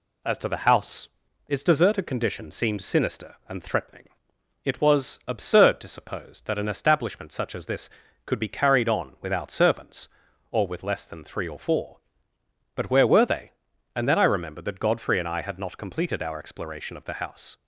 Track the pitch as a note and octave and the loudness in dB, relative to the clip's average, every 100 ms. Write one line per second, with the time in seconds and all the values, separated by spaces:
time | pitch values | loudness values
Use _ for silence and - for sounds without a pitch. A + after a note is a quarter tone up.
0 | _ _ - A2 G#2+ F2+ A#2+ A#2 - - | _ _ -4 -2 -2 0 4 4 2 -10
1 | - _ _ _ _ C#3+ - C#3+ F#3 G#3+ | -12 _ _ _ _ 0 2 6 4 2
2 | - B2 A2 - D#2 - A#2 G#2 - D#3+ | -2 0 0 -2 -8 -2 0 0 0 2
3 | G2+ - D#2+ - _ F#2+ - A2 - - | 0 -4 -12 -16 _ -10 -2 -4 -4 -20
4 | - _ _ _ _ _ - - D3+ D3 | -20 _ _ _ _ _ -6 2 4 4
5 | C3 - - A#2+ - G#3+ D#3+ - F#2+ - | 0 -6 -8 -6 4 8 8 4 -8 -10
6 | - F#2 C#2 - - G#2 G#2 G#2 D#3 D3+ | -8 -10 -10 -12 -6 -2 -2 0 2 2
7 | A2+ - - - G#2 F#2+ F2 G2+ - - | 0 -8 -10 -8 -6 -8 -6 -6 -6 -12
8 | _ _ - A#2+ A2 - C#3 C3+ A2+ G#2 | _ _ -4 -4 -4 0 2 4 2 0
9 | C#2 - F#2 F#2 D2+ - E3+ G2 - - | -4 -10 -4 -4 -4 2 2 2 -6 -14
10 | - _ _ _ _ A#2 F#2+ F2 F#2+ G2 | -14 _ _ _ _ 0 0 -2 -4 -4
11 | - E2 D2+ - F2 D2+ - D#3 C#2 - | -6 -12 -8 -6 -6 -4 0 0 0 -16
12 | _ _ _ _ _ _ _ - G#2+ C3 | _ _ _ _ _ _ _ -8 2 4
13 | A#2+ F3+ A#3+ D2 - _ _ _ _ A#2+ | 6 6 4 0 -6 _ _ _ _ -4
14 | A#2+ F3 F3+ G2 E2 D#2 F#2 F#2 A2 A#2 | 0 2 2 2 -2 -6 -8 -2 0 0
15 | - G2+ F2 E2+ G2+ F#2 F#2+ - G2 C#3 | 0 0 0 -4 -6 -6 -6 -6 -8 -4
16 | F3 F#2 E2 D#2 - - D#2+ D#2 - E2 | -4 -4 -4 -8 -10 -10 -8 -8 -10 -10
17 | - E2+ E2+ - - - | -10 -8 -8 -8 -12 -12